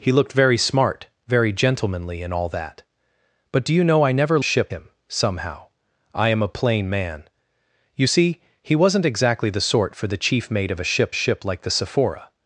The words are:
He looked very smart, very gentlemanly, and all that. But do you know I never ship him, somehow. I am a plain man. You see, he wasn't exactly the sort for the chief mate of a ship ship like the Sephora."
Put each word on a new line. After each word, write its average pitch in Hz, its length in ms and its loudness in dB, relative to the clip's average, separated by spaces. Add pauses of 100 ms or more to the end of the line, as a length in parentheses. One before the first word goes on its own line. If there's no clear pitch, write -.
He 131 100 2
looked 131 220 2
very 131 240 4
smart, 127 480 0 (220)
very 117 260 2
gentlemanly, 92 680 -2
and 87 100 -6
all 87 160 -4
that. 82 320 -8 (680)
But 135 120 0
do - 80 -4
you 175 120 2
know 160 200 4
I 135 80 2
never 147 300 2
ship - 320 -2
him, 78 220 -12 (180)
somehow. 87 600 -6 (460)
I 110 140 0
am 110 140 2
a 101 80 0
plain 110 400 -2
man. 87 340 -6 (720)
You 135 100 2
see, 170 360 0 (200)
he - 140 -2
wasn't 180 320 2
exactly 117 440 0
the 98 100 -4
sort 101 340 0
for - 140 -6
the 98 80 -2
chief - 340 -2
mate 98 220 -2
of 87 80 -6
a 87 40 -4
ship - 320 -2
ship - 320 -4
like 95 180 -6
the 92 100 -6
Sephora." - 580 -2 (160)